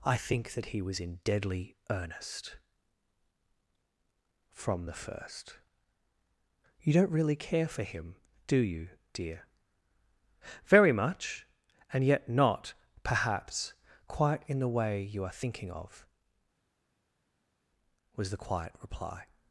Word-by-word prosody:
I 130 Hz, -2 st, +3 dB
think 120 Hz, 0 st, -2 dB
that 120 Hz, -, -5 dB
he 105 Hz, -, -4 dB
was 95 Hz, -1 st, -4 dB
in 85 Hz, +1 st, -9 dB
deadly 100 Hz, -3 st, -1 dB
earnest 85 Hz, -5 st, -6 dB, 1.9 s
from 85 Hz, -1 st, -4 dB
the 85 Hz, -, -9 dB
first. -, -, -11 dB, 1.2 s
You 150 Hz, -, +2 dB
don't 185 Hz, +2 st, +7 dB
really 155 Hz, -2 st, +3 dB
care 160 Hz, +2 st, 0 dB
for 110 Hz, -, -5 dB
him, 85 Hz, -1 st, -11 dB, 0.3 s
do 140 Hz, -, +3 dB
you, 90 Hz, -8 st, 0 dB, 0.2 s
dear?" 80 Hz, -2 st, -8 dB, 1.2 s
"Very 195 Hz, -5 st, +11 dB
much, 100 Hz, -, -2 dB, 0.4 s
and 130 Hz, 0 st, +2 dB
yet 140 Hz, -2 st, +4 dB
not, 130 Hz, 0 st, +3 dB, 0.3 s
perhaps, -, -, 0 dB, 0.3 s
quite 150 Hz, 0 st, +1 dB
in 140 Hz, -3 st, -2 dB
the 130 Hz, -2 st, +1 dB
way 110 Hz, -4 st, 0 dB
you 100 Hz, -1 st, -5 dB
are 95 Hz, +7 st, -10 dB
thinking 110 Hz, -7 st, -6 dB
of," -, -, -14 dB, 2.1 s
was 105 Hz, -3 st, -3 dB
the 105 Hz, -, -8 dB
quiet 90 Hz, -3 st, -4 dB
reply. -, -, -10 dB
110 Hz, 115 wpm, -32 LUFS, 95-135 Hz, 2.1 s, Very